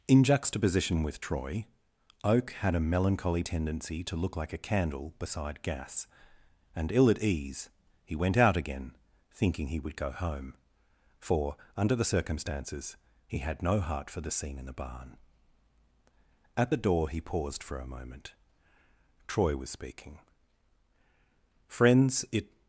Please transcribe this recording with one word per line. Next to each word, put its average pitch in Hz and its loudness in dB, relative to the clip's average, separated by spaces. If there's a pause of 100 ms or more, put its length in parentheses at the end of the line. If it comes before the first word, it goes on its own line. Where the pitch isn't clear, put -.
In 135 10
juxtaposition 95 2
with 76 -6
Troy, 73 -6 (580)
Oak 123 4
had 95 0
a 85 2
melancholy 87 2
tendency 80 -4
to - -6
look 85 -2
like 80 -6
a - -8
candle 80 -2
beside 73 -8
gas, 69 -8 (680)
and 80 -2
ill 123 6
at 104 4
ease, 73 -2 (360)
he 80 -6
went 90 2
out 113 6
again, 67 -6 (380)
thinking 82 0
he 76 -4
would 76 -8
go 71 -4
home; 67 -6 (680)
for, 73 -2 (180)
under 107 0
the 113 0
circumstances, 76 -4 (320)
he - -6
had 78 -6
no 98 2
heart 76 -6
for 87 -10
the 76 -8
scene 69 -8
in 65 -12
the 65 -12
barn. 62 -12 (1400)
At 147 2
the 156 2
door 90 2
he 80 -6
paused 73 -6
for 69 -10
a 64 -10
moment: 64 -14 (960)
Troy 80 2
was 65 -8
speaking. - -14 (1500)
"Friends, 127 6
it - -4 (140)